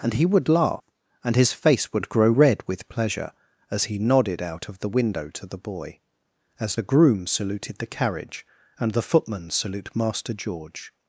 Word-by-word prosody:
And 115 - -1
he 145 +9 +3
would 190 -2 +3
laugh, 165 0 +3 0.4
and 120 -1 0
his 125 -1 +5
face - - +2
would - - -2
grow 110 0 +5
red 130 0 +5
with 95 -1 -7
pleasure, 115 -3 -3 0.4
as - - +1
he 105 -2 -5
nodded 110 -6 +2
out 85 +1 -7
of 95 -2 -13
the 105 - -4
window 105 -9 -1
to - - -10
the - - -11
boy, - - -10 0.6
as 105 -2 -2
the 115 - -2
groom 115 - +4
saluted 100 +1 -3
the - - -5
carriage, - - -5 0.3
and 115 -1 -1
the 120 - 0
footman 110 - 0
salute 100 +4 -3
Master 115 0 -2
George. 85 -7 -9
110 Hz, 185 wpm, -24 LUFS, 100-125 Hz, 0.6 s, his